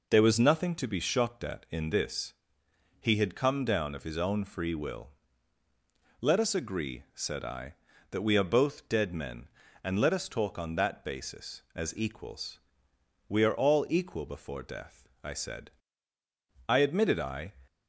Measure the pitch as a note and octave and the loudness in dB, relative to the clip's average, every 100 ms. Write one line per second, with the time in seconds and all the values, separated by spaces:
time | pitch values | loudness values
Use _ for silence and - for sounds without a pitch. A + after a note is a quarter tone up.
0 | _ A2 A2 A2 B2+ D#3+ F3+ E3 A#2 F#2+ | _ 6 6 6 4 4 -2 -4 -4 -4
1 | - B2+ A#2 - D2+ - - E2 D#2 G2+ | -2 0 0 -2 -8 -8 -8 -4 0 0
2 | - - - _ _ _ _ _ _ _ | 0 -6 -10 _ _ _ _ _ _ _
3 | A#2 G#2 G2+ - C3 C#3 A#2 F#2+ D2 C#2+ | 0 2 0 0 0 0 0 0 0 -4
4 | D#2+ D#2+ F2+ G#2 G2 - E2+ D#2+ C#2+ A1+ | -6 -2 0 0 -4 -4 -2 -2 -4 -8
5 | A#1 _ _ _ _ _ _ _ _ _ | -14 _ _ _ _ _ _ _ _ _
6 | _ _ B2+ F#3+ A3 F#3+ B2 F#2 C#2 B1+ | _ _ 0 2 0 -2 -2 -4 -4 -8
7 | - - - D2 A#1 B1 C2 - _ - | -14 -10 -6 -6 -6 -8 -12 -16 _ -20
8 | _ F#2+ G#2+ G#2 F2+ A#2 C#3+ - _ A2 | _ -2 4 4 6 4 4 -2 _ 0
9 | G2+ E2+ C2+ A#1 B1 _ - - F#2+ F#2+ | 0 -2 -6 -8 -16 _ -20 -10 -2 2
10 | C#3 F#3 - - G#2 - E2 E2 G2+ - | 2 2 -4 -2 -2 -2 -4 0 0 -2
11 | - C2+ - - - - _ - E2 - | -8 -8 -8 -14 -16 -16 _ -6 -6 -2
12 | A2 - A#1 G#1+ - - _ _ _ _ | -4 -4 -14 -10 -12 -14 _ _ _ _
13 | _ _ _ G#2+ A2 - C#3 D3+ - E3+ | _ _ _ 4 4 4 4 4 2 0
14 | F3+ D#2+ C#2+ C#2+ - C#2 B1+ A1+ - - | -2 -8 -8 -10 -8 -10 -8 -10 -12 -20
15 | _ _ D2 - - A1 - _ _ _ | _ _ -10 -8 -8 -10 -14 _ _ _
16 | _ _ _ _ _ - - B2+ C#3+ F3 | _ _ _ _ _ -14 0 2 4 2
17 | G#3+ F#2 C#2 C2+ E2+ - - _ | 2 2 -2 -6 -10 -14 -20 _